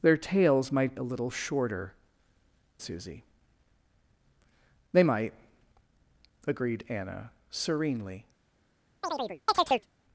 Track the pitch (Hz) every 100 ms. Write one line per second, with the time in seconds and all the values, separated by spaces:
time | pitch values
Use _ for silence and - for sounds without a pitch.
0 | 170 156 - 196 175 135 131 135 131 -
1 | 127 123 120 - - 143 123 95 92 _
2 | _ _ _ _ _ _ _ _ - 87
3 | 98 80 _ _ _ _ _ _ _ _
4 | _ _ _ _ _ _ _ _ _ 180
5 | 170 110 110 - - _ _ _ _ _
6 | _ _ _ _ - - 123 113 - 110
7 | 92 95 110 _ _ - - 151 156 120
8 | 98 95 - _ _ _ _ _ _ _
9 | 370 294 233 165 - 392 339 254 _ _
10 | _